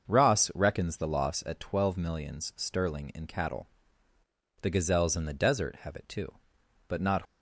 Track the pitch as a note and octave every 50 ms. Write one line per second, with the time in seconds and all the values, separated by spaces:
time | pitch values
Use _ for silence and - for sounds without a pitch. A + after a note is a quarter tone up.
0 | _ - G2 B2+ C#3+ B2+ G#2+ G#2 - - - E2+ G2 G2+ - - F2+ E2+ D#2+ -
1 | E2+ D#2 D2+ C#2+ C2+ C#2 - - - - E2 - - - - G2 G2+ G2 F2+ F#2
2 | E2+ E2 D#2+ D#2+ D2+ C#2 C#2 D2+ - - _ - - - - F#2 F#2 F#2 - D2
3 | D2 C#2 - - D#2+ - - F#2+ E2 D#2+ - - - _ _ _ _ _ _ _
4 | _ _ _ _ _ _ _ _ _ _ _ _ - G2 E2+ F#2+ E2+ F2 F2+ F2
5 | F2 E2 D#2+ E2+ D#2+ D2+ C#2+ C#2+ - B2 C#3+ A2+ E2 C2+ - - - - C2+ -
6 | - - - - F2+ - - - _ _ _ _ _ _ _ _ _ _ F2+ D#2+
7 | F2+ G2 G2 - - _ _ _